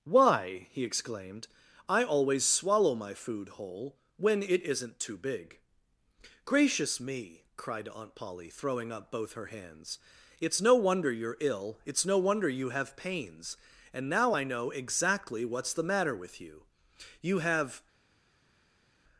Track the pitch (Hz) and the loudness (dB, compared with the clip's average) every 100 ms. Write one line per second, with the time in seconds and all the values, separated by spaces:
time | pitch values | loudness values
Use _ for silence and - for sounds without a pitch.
0 | - 233 262 127 92 92 - 139 120 - | 6 8 8 6 0 -10 -10 -6 -4 -4
1 | - 110 95 104 - _ _ - - 202 | -6 -8 -10 -14 -16 _ _ -16 0 2
2 | 247 147 139 135 - - - 214 180 117 | 4 4 4 4 2 2 4 6 6 2
3 | 101 98 - 110 98 - 98 90 135 - | -4 -8 -6 -6 -8 -10 -10 -8 -10 -12
4 | _ - 202 208 196 180 - 127 120 - | _ -2 2 2 2 0 2 -4 -4 -8
5 | - 98 131 113 82 - _ _ _ _ | -10 -6 -6 -6 -10 -20 _ _ _ _
6 | _ _ - - - 277 285 - 143 - | _ _ -20 -18 0 4 4 2 -2 -4
7 | 127 131 98 82 _ - - 110 107 104 | -6 -8 -10 -16 _ -14 -8 -8 -8 -12
8 | 107 - 107 90 85 - 143 123 117 110 | -16 -12 -12 -10 -14 -6 -2 -2 -4 -10
9 | - 117 107 117 101 110 87 78 - - | -8 -6 -6 -8 -12 -12 -14 -16 -12 -12
10 | _ - - - 165 - 214 254 190 185 | _ -20 -20 -6 -2 2 8 8 8 4
11 | 147 113 113 127 147 101 101 110 139 143 | 2 0 -4 -2 -2 0 -6 -8 -4 -2
12 | 175 196 185 214 175 131 131 135 131 - | 2 4 4 2 0 0 -2 -2 -4 -8
13 | 180 185 98 80 85 - - - - 131 | -8 -6 -8 -12 -14 -14 -18 -20 -12 -8
14 | 135 185 247 165 135 123 123 143 123 - | -2 2 4 2 0 -2 -4 -6 -4 0
15 | 175 196 - 113 120 123 - - 165 196 | 2 0 -2 -6 -4 -4 -4 -4 0 0
16 | 165 104 90 - 85 78 _ _ _ _ | 0 -2 -10 -14 -18 -18 _ _ _ _
17 | - - 165 190 165 160 135 - _ _ | -20 -8 -2 0 2 0 0 -6 _ _
18 | _ _ _ _ _ _ _ _ _ _ | _ _ _ _ _ _ _ _ _ _
19 | _ | _